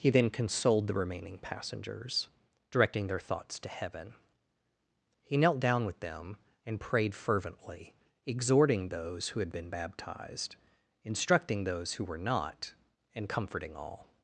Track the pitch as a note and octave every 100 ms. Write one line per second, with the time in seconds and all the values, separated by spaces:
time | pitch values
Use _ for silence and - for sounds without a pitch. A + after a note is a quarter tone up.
0 | C#3+ B2+ A#2 - A2 - C3 G#2+ G#2 G2
1 | F2+ F2+ F2+ F#2 - F#2+ - A2 G#2 G#2
2 | B2 - - _ _ _ _ C3 G#2+ G#2+
3 | G2 F#2 - F2 - - - - F2+ D#2+
4 | G2 - _ _ _ _ _ _ _ _
5 | _ _ _ C#3+ D#3+ C#3 B2 B2 G#2+ -
6 | F2 D#2+ E2+ G2+ _ _ - G#2+ - A#2+
7 | G#2+ - - G2+ F2+ - - E2+ - _
8 | _ _ - B2 A#2+ C3+ D3 G#2+ F#2 F2
9 | E2 F2 - A2+ F2 F2 E2+ E2+ E2+ -
10 | - - - - - - _ _ _ _
11 | A2 A2 - A2 - G2+ F#2+ F2 F2 -
12 | F2+ D#2+ F#2+ A#2+ D#2 - - - _ _
13 | _ A#2 G#2 - F#2+ - D#2 D2+ D2+ -
14 | - _